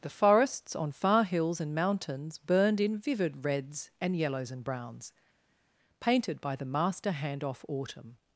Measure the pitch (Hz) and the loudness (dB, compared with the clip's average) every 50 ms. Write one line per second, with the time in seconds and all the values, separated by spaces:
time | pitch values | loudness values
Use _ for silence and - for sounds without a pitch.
0 | - 147 - - 214 202 208 220 262 269 - - _ - - - 160 147 139 - | -10 -10 0 4 6 8 8 8 6 2 -2 -10 _ -10 -6 -4 -4 -4 -4 0
1 | - 190 208 226 226 180 180 170 160 165 170 160 160 147 151 160 170 196 202 190 | 2 4 4 4 4 2 0 0 0 0 0 -2 -4 -2 0 0 0 0 0 -2
2 | - - 139 135 147 156 - - _ - 180 185 196 214 214 202 208 208 220 214 | -4 -6 -6 -6 -8 -10 -12 -12 _ 2 4 6 6 4 4 2 2 0 0 -2
3 | - 294 277 208 185 160 143 139 131 143 143 139 135 139 147 - - - _ _ | -2 -4 0 0 0 -2 -2 -2 -2 0 0 0 -2 -6 -12 -14 -14 -14 _ _
4 | 175 180 185 165 156 143 135 131 131 117 131 127 117 135 131 123 120 120 117 120 | -2 -2 0 0 0 0 -2 -4 -6 -6 -8 -8 -6 -6 -6 -6 -8 -12 -12 -14
5 | 113 - _ _ _ _ _ _ _ _ _ _ _ _ _ _ _ _ _ _ | -16 -18 _ _ _ _ _ _ _ _ _ _ _ _ _ _ _ _ _ _
6 | - 233 247 262 - - 151 135 - 143 135 - 139 131 135 147 165 190 180 - | 2 2 2 4 2 -2 -6 -4 -4 -6 -4 -4 -4 -2 0 2 2 2 0 -2
7 | - 208 175 139 147 147 139 143 147 139 127 - - - 147 135 135 - - 131 | -2 -4 -2 -2 -4 -4 -4 -4 -4 -6 -6 -8 -8 -6 -6 -6 -6 -8 -10 -14
8 | 123 117 120 _ _ _ _ | -16 -18 -20 _ _ _ _